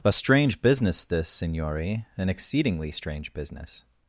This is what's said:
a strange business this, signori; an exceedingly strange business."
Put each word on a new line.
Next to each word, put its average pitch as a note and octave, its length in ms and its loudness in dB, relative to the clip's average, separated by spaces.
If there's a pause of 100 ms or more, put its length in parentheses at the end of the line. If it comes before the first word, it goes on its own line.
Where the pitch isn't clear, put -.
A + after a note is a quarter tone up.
a G#2 100 6
strange C#3 500 4
business A#2+ 420 2
this, E2 240 -2
signori; D#2+ 760 -4 (120)
an F#2+ 120 0
exceedingly F2+ 640 -2
strange D2+ 420 -8
business." C#2+ 500 -12 (240)